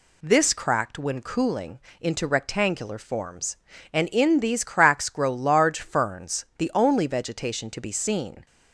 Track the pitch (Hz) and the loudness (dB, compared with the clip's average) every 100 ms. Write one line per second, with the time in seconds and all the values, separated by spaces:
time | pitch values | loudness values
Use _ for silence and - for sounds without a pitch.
0 | _ _ 156 254 311 - - 113 113 - | _ _ 4 4 4 -2 0 0 0 -6
1 | 143 131 - - 254 131 85 113 - - | -6 -6 -6 -2 0 -2 -6 -12 -20 -6
2 | 165 160 151 139 - - 202 165 107 110 | -4 -2 0 0 0 -2 0 -2 -8 -10
3 | - 117 90 87 - - _ - - 156 | -6 -6 -6 -8 -10 -10 _ -20 -6 -4
4 | 165 220 294 320 226 233 - - 160 143 | 0 2 4 4 2 -2 -4 6 6 6
5 | - - 139 123 135 156 160 147 - 147 | -4 -2 -2 0 2 4 4 0 -2 0
6 | 113 90 87 - - - 160 196 254 269 | 0 -4 -8 -8 -10 -6 -2 2 4 4
7 | 147 127 123 113 123 113 110 - 107 - | 0 -2 -4 -6 -6 -6 -10 -10 -8 -6
8 | - 208 110 - - _ _ | -4 -4 -6 -12 -20 _ _